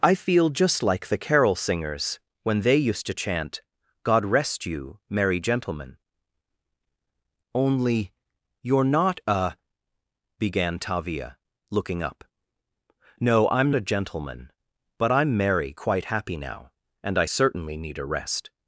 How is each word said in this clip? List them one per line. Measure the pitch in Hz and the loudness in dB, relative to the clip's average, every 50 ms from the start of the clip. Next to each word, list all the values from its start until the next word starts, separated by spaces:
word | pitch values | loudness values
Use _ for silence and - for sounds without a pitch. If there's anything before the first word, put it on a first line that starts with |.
| - | 6
"I | 165 190 | 4 4
feel | - - - 180 175 165 160 | 2 2 4 4 6 4 4
just | 139 - 185 180 - - | 2 2 2 2 2 2
like | - 101 92 92 - | 2 2 0 0 0
the | - 107 | -2 -2
carol | 98 - - 151 147 131 107 92 | -2 0 2 4 4 4 4 2
singers, | - - - 90 85 80 76 73 73 - - - - _ _ _ _ | 2 0 -2 0 -2 -2 -4 -6 -4 -4 -6 -6 -8 _ _ _ _
when | _ 113 107 107 | _ 0 0 2
they | 98 120 135 | 4 4 2
used | 151 147 117 104 - - | 4 2 0 -2 -2 -4
to | - 95 | -6 -6
chant: | - - 104 90 82 76 73 - - _ _ _ _ _ _ _ _ _ | -6 -4 -4 -2 -4 -4 -6 -10 -14 _ _ _ _ _ _ _ _ _
'God | 113 110 110 104 | 2 2 2 4
rest | 98 107 139 151 - - - - | 2 0 2 2 0 -4 -4 -4
you, | 90 80 71 67 69 - - _ _ | -6 -6 -6 -8 -10 -14 -18 _ _
merry | 101 104 101 95 92 92 | -2 0 2 2 0 0
gentlemen'" | 85 113 117 123 - - 82 73 69 65 69 _ _ _ _ _ _ _ _ _ _ _ _ _ _ _ _ _ _ _ _ _ _ _ _ _ _ _ _ _ _ _ _ | 0 -2 -2 -2 -4 -6 -8 -8 -10 -12 -16 _ _ _ _ _ _ _ _ _ _ _ _ _ _ _ _ _ _ _ _ _ _ _ _ _ _ _ _ _ _ _ _
"Only | 123 135 135 135 131 123 123 117 113 101 - _ _ _ _ _ _ _ _ _ _ - | 0 2 2 2 2 2 2 0 0 -2 -4 _ _ _ _ _ _ _ _ _ _ -2
you're | 120 135 135 131 | 0 2 2 4
not | 135 139 156 180 190 180 - _ | 4 2 2 2 0 -2 -2 _
a" | 107 104 95 92 87 - _ _ _ _ _ _ _ _ _ _ _ _ _ _ _ _ _ | 0 0 0 0 -2 -4 _ _ _ _ _ _ _ _ _ _ _ _ _ _ _ _ _
began | 110 104 90 98 87 85 85 85 | -4 -2 0 0 0 0 -2 -6
Tavia, | - - 92 87 80 87 82 69 64 62 - _ _ _ _ _ _ _ | -6 -4 -4 -4 -4 -4 -6 -6 -8 -10 -14 _ _ _ _ _ _ _
looking | 101 104 - - 90 85 | -2 -2 -2 -2 -4 -4
up. | 82 76 - _ - _ _ _ _ _ _ _ _ _ _ _ _ _ _ _ _ - _ _ | -4 -6 -8 _ -20 _ _ _ _ _ _ _ _ _ _ _ _ _ _ _ _ -20 _ _
"No, | 120 120 117 113 107 - | 2 4 4 4 4 4
I'm | - 127 135 143 139 | 2 2 2 2 2
a | 131 | 0
gentleman, | 101 - 107 101 98 - - 82 76 67 62 60 62 65 _ _ _ _ _ _ _ _ _ | 0 -2 -2 -2 -2 -4 -6 -8 -8 -8 -10 -12 -16 -20 _ _ _ _ _ _ _ _ _
but | _ 113 117 | _ 0 2
I'm | 127 139 151 151 120 | 2 2 2 2 2
merry | 101 98 101 95 87 73 69 | 2 2 2 2 0 0 -4
quite | 71 - - 113 101 95 - | -8 -6 -2 0 0 0 -2
happy | - 113 107 - - 90 | -2 -4 -4 -4 -6 -8
now, | 76 69 65 53 - 60 - _ _ _ _ _ _ - | -8 -8 -10 -12 -14 -16 -20 _ _ _ _ _ _ -6
and | 98 95 90 | -2 0 0
I | 85 | 2
certainly | - - - 131 135 - 87 82 78 78 | 2 2 2 2 2 0 -4 -8 -6 -8
need | 78 80 78 69 | -8 -8 -8 -8
a | 73 69 | -8 -6
rest. | 69 76 73 - - - - _ - _ _ _ | -4 -4 -6 -4 -6 -6 -6 _ -12 _ _ _